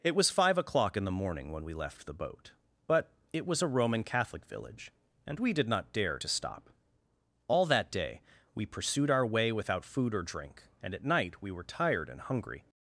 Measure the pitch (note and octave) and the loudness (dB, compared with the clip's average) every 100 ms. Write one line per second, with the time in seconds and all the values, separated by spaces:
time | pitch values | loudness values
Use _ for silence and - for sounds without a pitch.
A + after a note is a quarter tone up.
0 | E3+ E3+ F#3+ - F#3 F3+ - C#3+ G2+ G#2 | 2 4 4 6 6 4 4 2 4 2
1 | G2 F#2 F#2+ D#2 C#2 D#2 D#2 D#2+ D2+ - | 0 0 -2 -4 -6 -8 -6 -6 -6 -6
2 | - D2+ D2+ - - _ _ _ - D#3+ | -12 -8 -8 -8 -20 _ _ _ 2 2
3 | - _ _ D#3+ F3+ D#3+ E3+ B2+ A#2 A#2 | 2 _ _ -6 -2 0 2 4 4 2
4 | A2 B2 A#2+ - - G#2 - G#2+ - _ | 0 0 0 -6 -10 -10 -10 -14 -18 _
5 | _ _ - D3+ B3 D#3+ A#2 G#2+ - A2+ | _ _ -10 -2 0 2 2 0 0 -2
6 | F#2+ C2+ - - C2 A1 _ _ _ _ | 0 -2 -4 -4 -4 -10 _ _ _ _
7 | _ _ _ _ - E3 F3 B2+ F#2 G2 | _ _ _ _ 2 2 4 2 2 -4
8 | C#2+ A#1 _ - _ - G#2 - - C#3 | -4 -8 _ -20 _ -8 -6 -4 -2 0
9 | C#3+ C3 A#2+ A2+ A2+ A2 - F#2+ - C#3 | 2 2 2 2 2 0 0 -2 -2 0
10 | B2 G#2+ E2 E2 C#2+ - - _ F#2+ F#2 | 0 0 -4 -8 -10 -18 -20 _ -8 -6
11 | C3 E3 F2+ - G2+ F2+ F2 - E3+ G2+ | 0 0 0 -6 -8 -8 -10 -2 0 0
12 | D2 B1+ - C3 D2+ A#1 _ _ | -2 -10 -4 -4 -4 -12 _ _